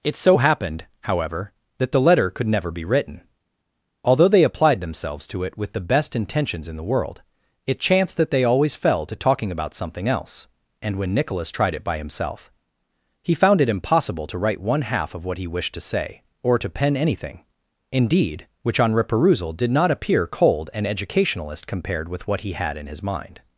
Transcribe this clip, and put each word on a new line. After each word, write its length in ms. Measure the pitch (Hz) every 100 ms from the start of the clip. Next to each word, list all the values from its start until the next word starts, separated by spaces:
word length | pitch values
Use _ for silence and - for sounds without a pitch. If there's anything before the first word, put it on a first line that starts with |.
It 120 | -
so 220 | - 185 156
happened, 480 | 139 151 90 80 - _
however, 500 | - 92 80 82 101 _ _ _
that 140 | 131
the 100 | 139
letter 300 | 139 175 92
could 160 | - 110
never 240 | 107 85
be 140 | 85
written. 360 | 82 135 - - _ _ _ _ _ _ _ _
Although 260 | - 127 185
they 140 | 196
applied 380 | 143 - 156 113
themselves 460 | 85 80 78 76 -
to 160 | 98
it 140 | 90 -
with 160 | 104
the 80 | 107
best 340 | 87 131 151
intentions 520 | 120 104 151 147 82 78
in 80 |
the 80 | 80
world, 380 | 85 127 82 - _ _ _ _ -
it 120 | 131
chanced 380 | - 185 185 -
that 140 | 160
they 120 | 135
always 300 | 123 131 151
fell 320 | - 165 92
to 100 | 76
talking 360 | - 135 135 104
about 240 | 80 76
something 320 | - 87 85 104
else, 400 | 117 - - - _ _ _
and 140 | 107
when 180 | 98 92
Nicholas 380 | 107 - 92 82
tried 260 | - 98
it 80 | 78
by 140 | - 80
himself, 520 | 76 - 82 - - _ _ _ _ _ _ _
he 120 | -
found 260 | 170 190 196
it 100 | 123
impossible 580 | 98 - 160 - 82 76
to 100 | 90
write 240 | 104 101
one 220 | 98 143
half 300 | 123 117 78
of 120 | 87
what 120 | 90 87
he 100 | 87
wished 260 | 87 -
to 80 | -
say, 400 | - 104 76 - _ _
or 140 | 123 120
to 120 | 98
pen 260 | - 143
anything, 480 | 139 156 107 71 - _ _ _ _ _
indeed, 560 | 131 117 175 104 76 - _
which 160 | 120 110
on 140 | 117
reperusal 580 | 110 110 113 175 131 82
did 200 | 80 120
not 200 | 135 175
appear 340 | 143 - 151
cold 440 | 85 - 165 78 80
and 140 | 107 101
educationalist 800 | 101 101 190 196 - 76 76 -
compared 400 | 95 90 82 82
with 180 | 87
what 160 | - 101
he 120 | 101
had 240 | 78 80 76
in 100 | 73
his 160 | 76
mind. 380 | 101 90 - - _